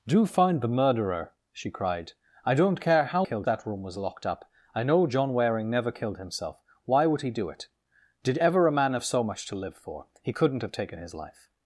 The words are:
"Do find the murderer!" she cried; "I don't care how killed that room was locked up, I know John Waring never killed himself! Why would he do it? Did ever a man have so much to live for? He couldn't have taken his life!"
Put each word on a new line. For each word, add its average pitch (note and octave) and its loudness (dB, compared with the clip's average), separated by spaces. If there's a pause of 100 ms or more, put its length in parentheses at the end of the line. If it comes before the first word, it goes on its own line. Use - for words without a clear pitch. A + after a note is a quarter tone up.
"Do G3 6
find F3+ 4
the B2 0
murderer!" A2+ 2 (220)
she - -10
cried; F2+ -4 (300)
"I B2+ 2
don't F3+ 4
care D#3+ 4
how F3+ 0
killed A2 -2
that A2+ -2
room G2 -6
was F#2 -10
locked G2 -6
up, - -6 (240)
I A#2 -2
know E3 4
John C3+ 0
Waring A2+ 2
never A#2+ 0
killed G#2+ -6
himself! F#2 -10 (260)
Why C#3 2
would D3+ 0
he C3+ -4
do A2 -4
it? - -14 (560)
Did C3 0
ever E3+ 4
a D#3 4
man C#3 0
have A#2+ -4
so B2+ 0
much G2+ -6
to G2+ -8
live F#2+ -8
for? D2+ -14 (160)
He B2 -6
couldn't C3+ 0
have G#2 -8
taken F#2+ -8
his E2 -14
life!" D2+ -16 (160)